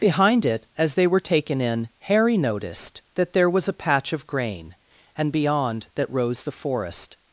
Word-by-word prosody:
Behind 205 +3 +5
it, 110 0 0
as 160 -3 +1
they 185 - +5
were 190 +2 +4
taken 150 -6 0
in, 115 -2 -2
Harry 220 +3 +3
noticed 110 - -4
that 180 -1 0
there 180 -2 +5
was 190 +1 +1
a 195 - 0
patch 140 -4 0
of 155 -2 -4
grain, 105 - -5 0.4
and 155 -1 0
beyond 145 -7 0
that - - -2
rose 125 0 -2
the 150 - -6
forest. 130 - -6
150 Hz, 180 wpm, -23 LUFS, 120-180 Hz, 0.4 s, Behind